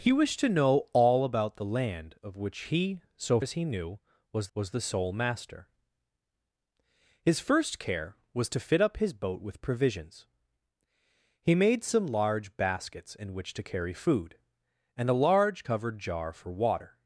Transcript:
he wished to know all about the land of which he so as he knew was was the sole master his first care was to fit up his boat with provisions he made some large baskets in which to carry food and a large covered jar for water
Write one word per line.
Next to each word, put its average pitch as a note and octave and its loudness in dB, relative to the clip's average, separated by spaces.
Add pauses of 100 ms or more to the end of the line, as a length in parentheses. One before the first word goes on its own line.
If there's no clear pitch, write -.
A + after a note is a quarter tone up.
he B3 4
wished C#4 2
to C#4 2
know C#3+ 4
all B2 6
about A2+ -2
the - -6
land G2+ -4
of G2 -12
which G2+ -6
he F3+ -2 (140)
so A#2+ 2
as C3 -4
he E3+ -4
knew G2 -4 (300)
was G#2+ -4
was G2+ -4
the - -4
sole F#2 -2
master A#2 -6 (1600)
his D#3+ 4
first - 0
care E2+ -6 (160)
was A#2+ -2
to - -4
fit E3 2
up G#3 2
his G3+ -2
boat F#2+ -4
with G2 -12
provisions A#2 -4 (1120)
he E3+ 4
made A3 4
some G#3 2
large G#2+ 0
baskets - -4
in G2 -10
which F#2 -8
to G#2 -8
carry F2+ -4
food G2 0 (600)
and B2 -2
a B2+ 2
large F#3 2
covered A2+ -4
jar E2 -4
for - -12
water G2+ -2